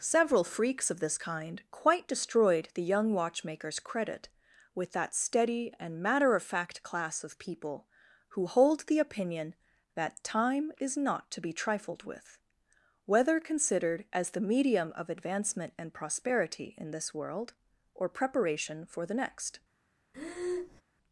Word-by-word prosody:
Several 320 - +6
freaks 235 +9 +1
of 165 - -4
this 155 -1 0
kind 165 +4 -6
quite 330 +3 +4
destroyed 225 - +4
the 180 - -3
young 205 +5 +3
watchmaker's 165 -3 -3
credit 225 -2 -5 0.4
with 180 -1 -5
that 170 -3 -2
steady 235 -1 +2
and 165 0 -9
matter 260 +5 +5
of 185 - +2
fact 175 -1 -3
class 160 -3 -3
of 155 - -12
people 155 -6 -9 0.4
who 185 -3 -2
hold 270 - +6
the 310 - +4
opinion 175 - -2 0.4
that 160 -2 -4
time 260 +7 +1
is 270 +1 -2
not 275 -3 -1
to - - -7
be 170 -3 -5
trifled 210 +4 -3
with, - - -14 0.7
whether 255 +11 +5
considered 210 - +1
as 180 -1 -1
the - - -3
medium 220 - +3
of 170 0 -7
advancement 190 +1 -2
and 165 -1 -11
prosperity 165 +5 -1
in - - -10
this 160 +1 -5
world 195 +10 -6 0.4
or 180 -1 -2
preparation 165 - -1
for 170 - -6
the 205 - -4
next. 260 +1 -4
190 Hz, 140 wpm, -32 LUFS, 165-250 Hz, 0.7 s, Several